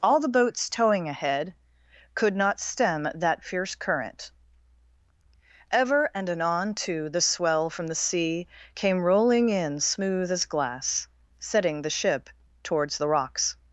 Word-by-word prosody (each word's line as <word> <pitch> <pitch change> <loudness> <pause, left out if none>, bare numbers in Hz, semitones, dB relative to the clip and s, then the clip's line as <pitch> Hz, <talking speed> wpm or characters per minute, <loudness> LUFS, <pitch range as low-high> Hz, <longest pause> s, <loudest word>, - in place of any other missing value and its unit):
All 295 - +6
the 300 -5 -2
boats 245 -2 +3
towing 210 -7 +2
ahead 145 +3 -3 0.6
could 210 -3 +2
not 200 +1 +1
stem 160 - 0
that 165 0 -1
fierce 185 +1 -4
current. - - -4 1.4
Ever 285 +4 +3
and 195 -1 -5
anon, 175 +3 -1
too, 165 -7 -4
the 175 +3 -2
swell 165 -2 +3
from 170 +1 -7
the 160 -1 -3
sea 170 0 -1 0.3
came 185 -2 +1
rolling 235 +6 +5
in 160 -8 -2
smooth 185 +2 0
as 180 -1 +1
glass, 130 - -2 0.3
setting 170 - 0
the 155 - -4
ship - - -1 0.3
towards 150 -2 -1
the 150 - -2
rocks. 135 - 0
175 Hz, 140 wpm, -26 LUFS, 155-200 Hz, 1.4 s, All